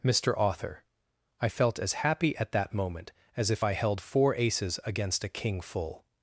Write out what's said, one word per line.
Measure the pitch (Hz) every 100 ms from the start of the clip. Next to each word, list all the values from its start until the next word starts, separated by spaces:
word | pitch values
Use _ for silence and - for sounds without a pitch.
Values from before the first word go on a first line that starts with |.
Mister | 127 117 - -
Author, | 104 - - - _ _ _ _ _ _
I | 117
felt | - 123 -
as | 98 -
happy | 147 156 160 -
at | 113
that | 107 98
moment | 104 95 82 90 _ _ -
as | 104
if | 110
I | 107
held | 95 110 101
four | - 135 139 123
aces | 117 - 95 -
against | - 101 101 -
a | 101
king | - 117 95
full. | - 98 80 - _ _